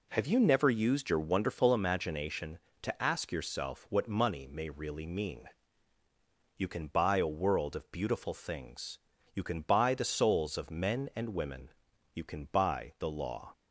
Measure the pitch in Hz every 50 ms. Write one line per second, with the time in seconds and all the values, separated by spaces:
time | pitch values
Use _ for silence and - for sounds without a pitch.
0 | _ _ - 113 104 135 202 262 233 165 135 135 - 139 117 110 110 120 135 143
1 | - - 87 80 78 80 90 98 107 - - - 131 123 127 110 98 90 92 92
2 | - 92 78 76 73 80 - - 85 78 80 - _ _ _ _ - 117 - -
3 | 120 139 165 - - - 95 82 - - - 80 71 67 65 - - _ 101 101
4 | 98 - 104 107 120 113 87 69 67 67 71 78 80 78 73 73 76 76 73 78
5 | 78 82 87 98 104 92 78 - - - _ _ _ _ _ _ _ _ _ _
6 | _ _ _ _ _ _ _ _ _ _ _ - 98 90 - 87 78 73 _ 85
7 | 87 95 98 98 87 78 76 78 90 98 98 87 73 73 76 76 - _ - 85
8 | 95 110 117 - - - 80 - - - 85 71 64 58 62 - - - - _
9 | _ _ _ _ _ _ _ 95 90 - 87 82 76 - 101 107 120 127 131 123
10 | 120 - - - 120 110 101 85 78 76 - 85 76 - 80 82 90 98 117 131
11 | 139 143 _ 113 117 113 101 87 76 71 67 65 67 67 _ _ _ _ _ _
12 | _ _ _ 80 78 - - 78 71 - - 95 95 90 73 62 57 - - _
13 | 85 80 76 76 69 62 58 53 - - - _ _ _